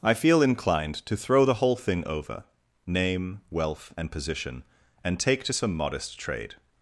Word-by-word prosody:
I 110 +1 +5
feel 160 +7 +6
inclined 90 - +1
to 105 - -2
throw 130 +6 +5
the 130 -2 +4
whole 125 +2 +3
thing 100 -9 -2
over, 75 -1 -6 0.4
name, 90 +2 -1
wealth 80 -2 -4
and - - -5
position, 65 -2 -6 0.4
and 90 0 -2
take 130 +6 +3
to 130 0 -1
some 115 -8 0
modest 75 -2 -4
trade. - - -6
95 Hz, 165 wpm, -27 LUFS, 80-125 Hz, 0.4 s, feel